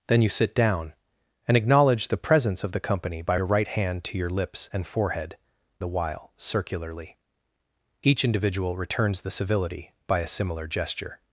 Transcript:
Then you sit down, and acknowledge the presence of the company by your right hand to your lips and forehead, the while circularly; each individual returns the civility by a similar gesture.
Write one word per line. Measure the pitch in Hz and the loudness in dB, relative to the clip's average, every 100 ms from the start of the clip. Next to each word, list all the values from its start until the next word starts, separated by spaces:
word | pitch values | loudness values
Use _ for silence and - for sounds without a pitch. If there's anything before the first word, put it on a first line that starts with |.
| - | 4
Then | 117 | 4
you | 113 | 4
sit | - 104 | 4 2
down, | - 117 90 82 - _ _ _ _ - | 4 2 2 -6 -16 _ _ _ _ 2
and | 120 | 2
acknowledge | 110 139 143 117 - | 6 6 6 4 0
the | 104 | -4
presence | - 160 117 95 | 2 2 4 -2
of | 98 | -2
the | 90 | -4
company | - 95 92 82 | -2 -4 -4 -6
by | 85 | -2
your | 90 92 | 0 2
right | 104 107 | 0 0
hand | - 95 90 - | -2 -2 -2 -6
to | 95 | -4
your | 87 | -2
lips | 92 90 - - | -2 -4 -6 -6
and | 98 87 | -6 -4
forehead, | 113 98 82 82 - _ _ _ _ | -2 -2 -2 -8 -14 _ _ _ _
the | 90 | -4
while | 90 82 76 - _ | -4 -4 -6 -14 _
circularly; | - 107 - 87 82 82 80 _ _ _ _ _ _ _ _ _ | -2 -2 -2 -6 -6 -10 -14 _ _ _ _ _ _ _ _ _
each | 139 135 | 2 2
individual | 127 107 101 95 90 92 | 2 2 0 0 -2 -4
returns | 90 - 104 98 | -4 0 0 0
the | 92 | -4
civility | - 98 104 87 85 - _ - | -4 0 0 0 -6 -12 _ -2
by | 92 | 0
a | 85 | 0
similar | - 95 82 80 | -2 -2 -4 -4
gesture. | 92 78 - - - _ | -4 -4 -6 -8 -14 _